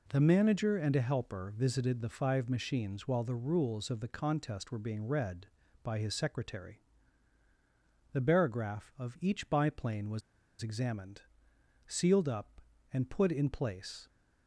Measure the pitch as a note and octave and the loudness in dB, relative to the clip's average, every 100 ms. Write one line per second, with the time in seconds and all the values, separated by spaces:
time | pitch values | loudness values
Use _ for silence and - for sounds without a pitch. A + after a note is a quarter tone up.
0 | - C#3 D3+ F#3 G#3+ G3 G#3+ G3+ D3+ C#3 | 0 4 6 8 6 4 2 0 2 2
1 | A#2+ C#3 - G2 F#2 G#2 C3 B2 B2 A#2+ | 2 0 -2 -6 -8 0 0 2 0 -2
2 | A2+ - C3+ C3+ B2 B2 - C3 G#2 G2+ | -4 -2 0 0 0 -2 0 -2 -2 -4
3 | - B2 A#2 A#2+ B2+ F3 C3 G#2+ - A2+ | -2 -2 -2 -4 0 2 2 -2 -4 -6
4 | A#2 - D3+ D#3 - G2 - A#2 A2 G#2+ | -6 -4 -2 -2 -2 -8 -6 -6 -4 -4
5 | A2 D3 G#2 F2+ - _ _ _ - A2 | -2 -2 -2 -6 -16 _ _ _ -6 -2
6 | G#2+ - D#3 - - G2 F2+ - _ _ | -2 -2 -4 -4 -8 -10 -12 -18 _ _
7 | _ _ _ _ _ _ _ _ _ _ | _ _ _ _ _ _ _ _ _ _
8 | _ C#3 B2+ F3 D#3 A2+ G#2+ G#2 - - | _ 0 4 6 4 0 -4 -4 -10 -10
9 | B2 A#2 F3+ G3 - D3 D3+ - A#2+ G#2+ | -10 -2 -2 -2 0 2 2 0 -4 -4
10 | G#2 G#2+ - _ _ - A2 G#2+ B2 G#2+ | -4 -6 -8 _ _ -10 -8 -4 -4 -4
11 | F#2+ G2+ _ _ _ _ _ _ - - | -10 -18 _ _ _ _ _ _ -10 0
12 | F3 G3 C#3+ A2 - - - _ _ C3 | 4 6 4 -2 -6 -20 -20 _ _ -2
13 | B2+ - F#3+ C#3+ C#3+ - B2+ F#2 - - | -2 2 2 2 0 0 -4 -4 -12 -14
14 | - _ _ _ | -18 _ _ _